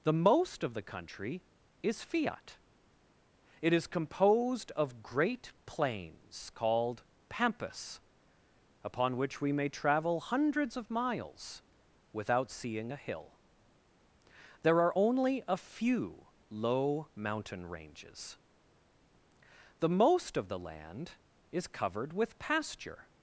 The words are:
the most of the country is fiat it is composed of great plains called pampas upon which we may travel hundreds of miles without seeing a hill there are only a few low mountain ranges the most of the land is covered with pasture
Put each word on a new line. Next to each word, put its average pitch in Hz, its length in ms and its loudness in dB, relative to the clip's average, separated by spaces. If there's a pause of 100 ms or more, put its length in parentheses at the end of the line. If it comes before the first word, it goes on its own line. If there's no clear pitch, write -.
the 156 100 4
most 208 500 4
of 131 100 -4
the 107 80 -4
country 101 640 -8 (380)
is 233 180 -2
fiat - 600 -4 (1000)
it 165 120 4
is 165 160 2
composed 214 840 2
of 127 300 0
great 160 500 -2 (120)
plains 101 880 -4
called 117 500 2 (240)
pampas - 720 -4 (840)
upon 123 360 0
which 135 240 -2
we 143 100 2
may 143 180 0
travel 156 520 2
hundreds 294 560 0
of 226 140 -10
miles 220 720 -6 (500)
without 120 360 2
seeing 113 440 -6
a 139 120 -10
hill - 380 -10 (1200)
there 165 200 6
are 170 160 6
only 254 520 2
a 180 80 2
few 202 760 -2 (200)
low 131 640 0
mountain 104 540 -6
ranges - 720 -14 (1400)
the 165 120 2
most 247 460 4
of 107 120 -2
the 95 100 -4
land 82 600 -12 (340)
is 170 160 -4
covered 107 440 -4
with 214 280 -2
pasture - 680 -4 (120)